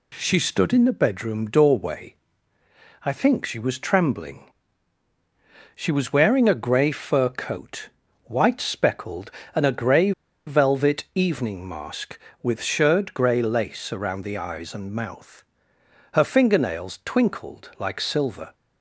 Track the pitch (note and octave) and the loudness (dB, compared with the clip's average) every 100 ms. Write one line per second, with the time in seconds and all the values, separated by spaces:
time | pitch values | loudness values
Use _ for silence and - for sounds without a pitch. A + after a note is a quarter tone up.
0 | _ - - F#3 - - F3+ B3 A#3+ - | _ -10 0 0 0 0 4 4 4 2
1 | C3 F#2+ A2+ G#2+ G#2+ D3+ D3 A#2+ E2+ D2+ | 0 0 -6 -4 0 4 6 4 -2 -8
2 | - _ _ _ _ _ _ _ - _ | -12 _ _ _ _ _ _ _ -20 _
3 | C#3+ C#3 C#4 C4 - A2+ B2 B2+ - F#3+ | -6 0 2 2 -2 -4 -4 -4 0 2
4 | E3 G2 D2+ C#2 - _ _ _ _ _ | 2 -2 -8 -14 -20 _ _ _ _ _
5 | _ _ _ _ _ - - - - C#3+ | _ _ _ _ _ -20 -20 -6 -2 -2
6 | B2+ C#3+ E3+ C4 A3+ C3+ A#2+ B2+ D3 C#3+ | 0 4 4 6 4 2 2 2 2 -2
7 | - C#3+ B2+ - - G#2 - - - _ | 0 0 2 -2 -8 -8 -10 -16 -16 _
8 | _ _ _ A#2 G3 D#3 - - C#3+ - | _ _ _ 0 0 0 -8 0 0 0
9 | - E2+ G2+ - - E3 C#3+ C3 A#2+ D3 | -10 -10 -12 -18 -6 0 0 0 2 4
10 | G3 F#3+ _ _ - D3 C3+ C#3 C#3+ D3 | 4 -2 _ _ -2 2 2 2 0 0
11 | - F#3 F#3 D3 A#2 F#2+ F#2 D#2+ D2 - | -6 -2 -2 -2 -6 -6 -10 -10 -10 -12
12 | - - - _ B2 A2+ - - D3+ F3+ | -14 -16 -20 _ -4 -2 -4 2 2 2
13 | G3 - B2 A#2+ A2+ A#2 G2+ - - G2+ | 0 0 2 2 0 0 -2 -8 -10 -6
14 | G2 F#2+ G2 G2+ F2+ E2 E2 G#2+ G2 A2 | -6 -6 -8 -8 -8 -10 -10 -10 -8 -6
15 | G#2+ F2+ - - _ _ _ _ _ _ | -8 -10 -20 -20 _ _ _ _ _ _
16 | _ - D3 C4 B3 G3 G#2+ E2 F#2 - | _ 0 2 4 4 4 2 -4 -8 -12
17 | - B3+ A#3 - C#2 - - - G2 - | -2 0 0 -2 -12 -16 -20 -8 -6 -4
18 | - D3+ C3+ F#2+ D#2+ _ _ _ | -4 -2 -2 -6 -16 _ _ _